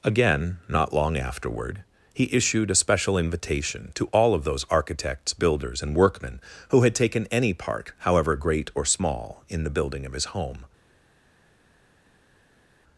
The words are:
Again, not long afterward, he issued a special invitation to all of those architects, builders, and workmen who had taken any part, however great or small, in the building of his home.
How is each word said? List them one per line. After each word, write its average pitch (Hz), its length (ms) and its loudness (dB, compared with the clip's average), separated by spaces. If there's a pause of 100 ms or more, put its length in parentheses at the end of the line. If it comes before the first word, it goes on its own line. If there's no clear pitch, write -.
Again, 92 540 2 (100)
not 80 260 0
long 76 220 2
afterward, 62 680 -6 (300)
he - 200 0
issued 107 380 2
a 95 40 0
special 98 420 2
invitation 82 800 -4
to - 120 -2
all 113 260 4
of 76 120 0
those 69 260 -2
architects, 76 600 -2
builders, 69 500 0
and 73 120 -4
workmen 78 440 4 (300)
who 127 140 6
had 120 120 4
taken 113 380 0
any 117 200 0
part, - 460 -8
however 80 380 2
great 78 380 -2
or 71 100 -2
small, 64 640 -4
in 82 160 -4
the 76 60 -4
building 71 340 -4
of 65 80 -12
his 71 140 -6
home. 71 400 -8 (2250)